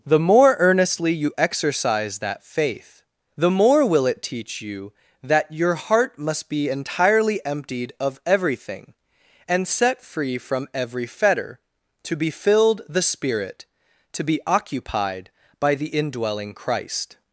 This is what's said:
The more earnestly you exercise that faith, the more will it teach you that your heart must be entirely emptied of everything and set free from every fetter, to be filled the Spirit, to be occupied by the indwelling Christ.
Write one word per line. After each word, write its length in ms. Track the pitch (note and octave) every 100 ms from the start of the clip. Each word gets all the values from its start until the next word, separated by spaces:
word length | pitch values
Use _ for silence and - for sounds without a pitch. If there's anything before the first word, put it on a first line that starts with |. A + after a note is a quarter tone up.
The 140 | - D#3
more 360 | E3 A3 C4+ -
earnestly 540 | F3+ F#3 F#3 - E3
you 180 | E3 D3 -
exercise 800 | E3+ - D#3 C3 C3 G#2+ G#2+ G2
that 240 | G#2 -
faith, 600 | - - D3 G2 - _ _ _ _ -
the 140 | F3
more 340 | F#3+ A3 D4
will 220 | B3+ D#3 B2+
it 140 | -
teach 400 | - B2 A2+ -
you 320 | G#2+ G2 G2+ _ _ _
that 280 | C3 D3+ -
your 240 | D#3 E3+
heart 420 | E3 - A3 B3+ -
must 320 | D3+ D3+ -
be 200 | D3 C#3+
entirely 720 | C3+ C#3 - F#3 A3 A3 G#3
emptied 480 | C#3+ D3 - B2+ A#2+ -
of 200 | C#3 C3
everything 680 | - G3 F3+ A#2+ - F#2+ - _ _ _ _ _ -
and 200 | F3+ F#3
set 340 | - A#3+ B3+
free 360 | - - C#3 B2
from 300 | - C3 C#3
every 340 | C3+ B2 B2 A#2
fetter, 520 | - G#3 D3 G2 A#2+ _ _ _ _
to 120 | -
be 160 | D#3+ D#3+
filled 500 | - G3+ G#3+ A3 G#3+ -
the 140 | E3
Spirit, 640 | F3 - C#3 A2 F#2+ - - _ _ _ _
to 100 | -
be 160 | D3+ D#3+ -
occupied 840 | G3 - C3 - A2 G2 F#2+ F#2+ _ _ _
by 160 | C#3+
the 120 | C#3 D#3
indwelling 680 | D3+ D3+ B2 A2 G#2 G#2
Christ. 640 | G2 - A2+ - - - - _